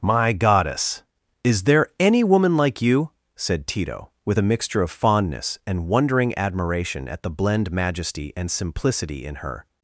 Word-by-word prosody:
"My 115 +3 +3
goddess! 100 -2 +2 0.4
is 115 -6 +2
there 150 +6 +5
any 215 +6 +5
woman 190 -5 +5
like 145 -5 +1
you?" 135 +6 +2 0.2
said - - -3
Tito, - - -5 0.2
with 105 +1 +1
a - - +4
mixture 110 0 0
of 85 - -2
fondness 105 - 0
and 90 -3 -4
wondering 125 +1 +2
admiration 90 -7 -3
at - - -10
the - - -5
blend 100 +4 -1
majesty 90 -4 -4
and 90 -1 -5
simplicity 85 - -3
in 75 -1 -10
her. - - -10
105 Hz, 160 wpm, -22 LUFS, 90-125 Hz, 0.4 s, there